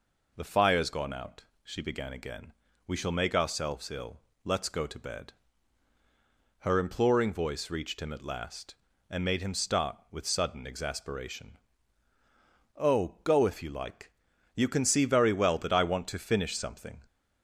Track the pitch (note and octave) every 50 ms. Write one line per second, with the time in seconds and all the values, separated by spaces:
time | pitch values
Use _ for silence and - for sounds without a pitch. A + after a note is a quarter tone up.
0 | _ _ _ _ _ _ _ - D#2+ - - G2+ G2+ G2 F#2 F2 D#2+ D2 - D#2
1 | C#2+ C#2 C2+ B1+ B1 - - - _ _ _ _ _ - - - D#2 E2+ - -
2 | C2+ C2 C2 B1+ - C2+ A#1+ G1+ - - - _ _ _ _ _ _ - F#2 -
3 | - F2+ E2+ F2 F2+ F2+ - F2+ E2 D2+ - - D#2 D2+ C#2+ - - - D#2 C2+
4 | A#1+ A#1 C#2+ - _ _ _ _ _ F2+ F#2 - - - - E2 D2+ C#2+ - -
5 | - C2 A#1 G#1 - - _ _ _ _ _ _ _ _ _ _ _ _ _ _
6 | _ _ _ _ _ _ _ _ _ _ _ _ - F#2+ F#2 F#2 F2+ F2+ - -
7 | A#2 A#2+ B2 A#2+ A#2 A2 E2+ F2+ E2 D#2 C#2+ C#2 - - E2 D#2+ D2+ - - -
8 | D#2 D2+ D2+ - C2+ C#2+ C2+ B1 A#1 - - - - - - _ _ _ _ _
9 | _ _ - F#2 F2+ F#2 F#2 F2+ F#2+ G2 F2+ - - - G#2+ F2+ D#2 C#2+ - -
10 | _ _ - D#2 - - - - F2 D#2 - C#2 B1+ C2 B1+ - D2+ C#2+ C2+ -
11 | _ - C#2 C2 B1+ C2 - - - G#1+ C2 _ _ _ _ _ _ _ _ _
12 | _ _ _ _ _ _ _ _ _ _ _ _ _ _ _ - D3+ D3 C#3 A#2
13 | F2+ D#2+ - _ _ D#3 D#3 C#3+ B2+ G2 - - E2 D2+ C#2 C2 C2 B1+ - _
14 | - _ _ _ _ _ _ _ _ _ _ - B2 B2+ - D3 C3 - - D3
15 | C#3 A#2+ C3 B2 A#2+ A2+ G2+ F#2+ G2+ F2+ E2 D#2 - D#2+ F2+ F2+ F2+ E2+ F2+ F#2
16 | E2+ - - F#2 - - A#2 G2+ F2 D2+ - - - C2 - - - - - D2+
17 | - _ _ _ _ _ _ _